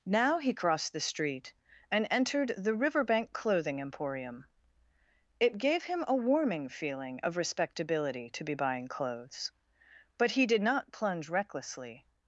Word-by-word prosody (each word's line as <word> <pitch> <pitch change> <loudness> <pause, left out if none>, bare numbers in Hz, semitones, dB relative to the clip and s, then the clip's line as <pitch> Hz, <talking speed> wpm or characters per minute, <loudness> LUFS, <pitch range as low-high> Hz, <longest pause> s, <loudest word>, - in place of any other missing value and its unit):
Now 245 - +4
he 255 -7 0
crossed 165 -6 +1
the 155 - -4
street 145 -3 -2 0.4
and 210 +1 +3
entered 260 +2 +2
the 215 +3 +1
Riverbank 235 -3 +2
Clothing 165 -10 0
Emporium. 135 -3 -7 1.0
It 480 0 +5
gave 310 +5 +2
him 350 -2 -2
a 260 - +4
warming 250 - +2
feeling 135 -2 -6
of 170 0 -1
respectability 160 -7 -1
to 160 - -8
be 150 -1 -2
buying 130 -3 -1
clothes, 125 - -5 0.7
but 240 0 +4
he 265 0 +5
did 230 -3 +4
not 255 +5 +1
plunge 180 -8 -2
recklessly. 145 - -5
175 Hz, 140 wpm, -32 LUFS, -, 1.0 s, It